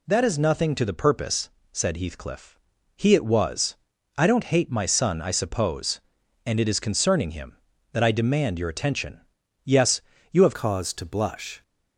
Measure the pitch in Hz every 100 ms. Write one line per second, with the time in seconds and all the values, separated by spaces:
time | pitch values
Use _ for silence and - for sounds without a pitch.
0 | - 202 254 147 156 151 160 143 110 90
1 | 147 - - - - _ _ - 95 82
2 | 90 - - 65 - _ _ _ _ _
3 | 202 196 110 110 80 60 - - _ _
4 | _ - 170 240 - 170 160 113 92 -
5 | 117 80 87 - 90 - 101 69 - -
6 | _ _ _ _ - 110 110 101 113 98
7 | - 185 87 80 67 _ _ _ _ 113
8 | 117 110 117 147 135 85 85 80 143 135
9 | - - _ _ _ _ - 131 123 -
10 | _ _ _ 165 180 - 110 95 87 -
11 | 85 101 104 - - - _ _ _